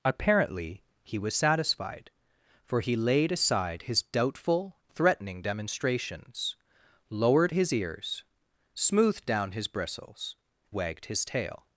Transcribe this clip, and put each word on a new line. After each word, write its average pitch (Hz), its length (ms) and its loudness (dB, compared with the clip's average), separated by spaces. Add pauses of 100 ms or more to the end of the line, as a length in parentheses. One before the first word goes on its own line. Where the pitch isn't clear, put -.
Apparently 101 800 0 (200)
he - 160 -6
was 104 160 -4
satisfied, - 760 0 (520)
for 120 180 0
he 120 140 0
laid 131 360 2
aside 95 520 0
his 117 200 0
doubtful 170 840 0
threatening 98 560 0
demonstrations, 104 1120 -4 (540)
lowered 127 420 4
his 180 200 0
ears, - 520 -4 (500)
smoothed 214 520 2
down 101 260 0
his 107 160 -6
bristles, - 680 -8 (340)
wagged 87 360 -4
his - 180 -2
tail. - 420 -6 (100)